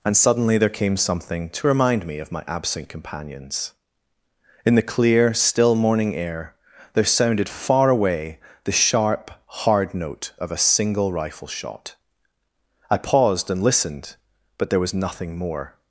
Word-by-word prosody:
And 105 -1 +3
suddenly 115 0 +5
there 110 -1 +3
came 100 -2 -2
something 85 -2 -2
to 145 - -3
remind 125 -7 +2
me 75 -2 -9
of 80 - -12
my - - -8
absent - - -5
companions. 70 -2 -9 0.9
In 115 +1 +5
the 115 - +6
clear, 115 0 +3
still 120 0 +4
morning 110 -1 +1
air 80 -2 -8 0.4
there 110 - +2
sounded 115 -2 +2
far 135 0 +2
away 85 -10 -1 0.3
the - - -2
sharp, 110 -1 +2
hard 100 -4 0
note 80 -6 -8
of - - -8
a - - -7
single 105 -3 +3
rifle 75 -3 -8
shot. - - -10 0.9
I - - +3
paused - - +1
and 95 0 -3
listened, 120 - 0 0.4
but - - -3
there 95 - +2
was 90 0 -2
nothing 90 -3 -6
more. 85 -3 -8
100 Hz, 150 wpm, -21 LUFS, 85-115 Hz, 0.9 s, the